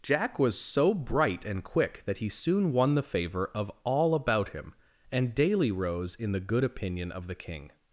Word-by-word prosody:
Jack - - 0
was - - +4
so 150 +9 +5
bright 140 - -1
and 95 -4 -6
quick - - -2
that - - -4
he 110 - -5
soon 170 - +3
won 130 +3 +3
the 145 - +1
favor 90 -7 -4
of 105 -3 -5
all 155 +6 +2
about 110 - 0
him, - - -13 0.4
and 125 -3 -1
daily 160 - +2
rose 90 -2 -3
in 110 -3 -5
the 95 - -2
good 115 +7 -1
opinion 90 -8 -4
of 90 0 -11
the 90 - -8
king. 80 -5 -12
110 Hz, 195 wpm, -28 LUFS, 90-140 Hz, 0.4 s, so